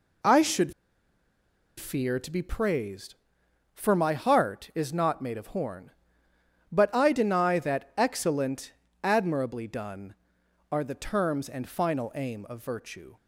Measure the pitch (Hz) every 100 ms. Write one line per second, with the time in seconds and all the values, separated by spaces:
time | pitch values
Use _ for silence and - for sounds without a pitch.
0 | _ _ 196 269 311 - 160 - _ _
1 | _ _ _ _ _ _ _ - - 143
2 | 127 127 127 175 175 - 220 151 104 98
3 | - - _ _ _ _ _ - - 185
4 | 160 151 240 277 117 98 - 165 143 170
5 | 165 147 131 107 - 202 127 92 - _
6 | _ _ _ _ _ _ _ 170 202 240
7 | 302 254 214 180 180 180 147 135 - -
8 | 254 - 175 143 135 135 - _ _ _
9 | 190 220 185 147 131 120 113 117 104 98
10 | 98 - _ _ _ _ _ 151 143 135
11 | - 208 170 143 135 135 123 - 170 143
12 | 117 143 131 110 101 120 135 113 - 98
13 | 69 -